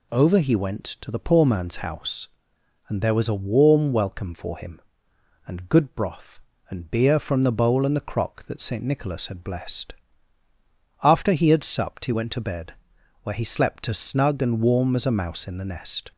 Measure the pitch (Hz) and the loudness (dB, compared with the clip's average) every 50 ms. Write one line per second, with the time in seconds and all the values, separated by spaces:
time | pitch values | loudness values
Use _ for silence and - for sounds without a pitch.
0 | _ _ 117 123 143 165 196 196 147 131 120 98 98 95 101 - - - - _ | _ _ 2 4 4 6 6 4 4 4 0 0 0 -2 -4 -6 -8 -12 -12 _
1 | - - 104 - _ - 170 165 156 135 110 92 90 87 - - - 90 80 - | -4 -2 -2 -2 _ 4 6 6 6 6 4 2 0 -4 -4 -4 -6 -8 -8 -8
2 | - - - - - _ _ _ _ _ _ _ _ _ _ _ _ - 107 98 | -8 -10 -10 -10 -12 _ _ _ _ _ _ _ _ _ _ _ _ -6 -4 -2
3 | 104 110 110 113 113 117 107 98 95 98 107 131 147 151 151 151 151 143 123 113 | 0 2 2 2 0 0 -2 -4 -2 0 4 6 8 8 6 6 4 2 2 0
4 | 104 95 _ - 107 90 85 - - 90 85 - 82 82 80 - _ _ _ _ | 0 0 _ -8 -8 -8 -8 -8 -10 -10 -10 -10 -12 -14 -14 -16 _ _ _ _
5 | _ _ _ _ _ _ _ _ _ - 92 87 90 - - 165 147 - _ - | _ _ _ _ _ _ _ _ _ -10 -10 -10 -4 4 4 4 4 2 _ -6
6 | 104 85 - - - - - - - _ _ _ _ _ 95 90 82 - - 113 | -6 -6 -6 -12 -20 -20 -20 -20 -20 _ _ _ _ _ -12 -10 -8 -4 0 2
7 | 127 139 151 147 - - 143 131 131 127 113 107 117 120 123 135 139 139 147 143 | 2 4 2 0 0 0 0 2 2 0 2 2 2 2 2 2 0 0 -2 -2
8 | - - - 123 95 - _ - - - - - - - 127 107 113 127 143 - | -4 -4 -4 -4 -4 -4 _ -18 -12 -12 -8 -6 -4 -4 -4 -4 -4 -4 -4 -4
9 | - 95 85 82 - - 101 87 - 95 90 85 - - - - - - - - | -4 -8 -6 -6 -8 -8 -10 -10 -8 -8 -8 -8 -8 -8 -8 -8 -10 -10 -14 -20
10 | _ _ _ _ _ _ _ _ _ _ _ _ _ _ _ _ _ _ _ _ | _ _ _ _ _ _ _ _ _ _ _ _ _ _ _ _ _ _ _ _
11 | - 143 160 - - 202 185 135 165 151 156 156 - - - - 98 82 _ - | 4 4 4 4 2 0 0 2 4 4 4 4 2 -4 -4 -4 -4 -6 _ -10
12 | - - 117 113 113 117 - 123 107 104 87 85 80 - - _ _ _ _ _ | -6 -4 -4 -4 -4 -4 -6 -6 -6 -6 -8 -8 -10 -14 -18 _ _ _ _ _
13 | _ _ _ _ _ 113 107 - 113 - - - 139 - - - - - 113 - | _ _ _ _ _ -8 -6 -4 -4 -4 0 0 0 0 0 -6 -6 -4 -2 -2
14 | - - - 135 135 147 147 135 131 120 117 110 113 120 123 123 131 131 127 123 | -2 -2 0 0 0 0 0 0 -2 -2 0 2 2 2 2 2 2 2 0 0
15 | - 135 117 101 87 85 85 - - - 90 92 95 98 90 80 - - - - | 0 0 0 0 -2 -4 -6 -8 -8 -8 -8 -8 -8 -8 -10 -10 -8 -8 -8 -8
16 | - - _ | -8 -10 _